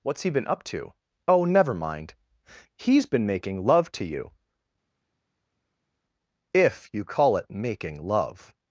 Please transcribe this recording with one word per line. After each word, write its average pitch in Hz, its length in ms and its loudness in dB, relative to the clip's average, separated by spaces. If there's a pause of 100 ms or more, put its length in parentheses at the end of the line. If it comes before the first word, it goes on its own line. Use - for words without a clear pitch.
"What's - 200 -6
he 185 80 -2
been 139 160 -2
up - 160 -4
to?" - 300 -10 (340)
"Oh, 180 180 4
never 175 300 2
mind." 78 400 -8 (600)
"He's 262 300 2
been 113 220 0
making 95 360 -4
love 165 300 2
to - 100 -8
you." 76 280 -8 (2250)
"If - 380 2
you 101 120 -4
call 131 320 2
it 87 140 -4
making 98 520 -8
love." 87 560 -4 (160)